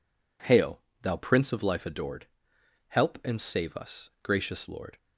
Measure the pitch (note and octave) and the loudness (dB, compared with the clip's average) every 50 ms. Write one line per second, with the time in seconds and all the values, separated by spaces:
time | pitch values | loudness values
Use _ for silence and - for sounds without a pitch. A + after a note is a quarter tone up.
0 | _ _ _ _ _ _ _ _ - - B2+ G#2+ D#2+ C#2 - _ _ _ _ _ | _ _ _ _ _ _ _ _ 4 6 6 6 6 2 -6 _ _ _ _ _
1 | - G2 F2 E2+ - - B2+ B2+ C3+ - B2 G#2 - G2 F2+ E2+ - F2 D2+ - | -6 -6 -6 -4 2 4 4 4 4 2 -4 -2 0 -2 -2 -2 -4 -8 -8 -8
2 | D#2 C#2 C#2 - - _ _ _ _ _ _ _ _ _ _ _ _ _ - A#2+ | -8 -8 -8 -12 -14 _ _ _ _ _ _ _ _ _ _ _ _ _ 2 2
3 | C3 - - - - B2 A#2 G#2+ - - - G2 E2+ D#2+ - - - - - - | 2 2 0 -8 -6 -6 -2 0 0 0 0 0 -4 -4 -8 -10 -10 -10 -10 -12
4 | - - _ _ _ - G2+ F#2+ - - F#2 - - - E2 - - - - _ | -12 -16 _ _ _ 0 0 0 0 -4 -6 -8 -8 -10 -10 -12 -12 -14 -18 _
5 | _ _ _ | _ _ _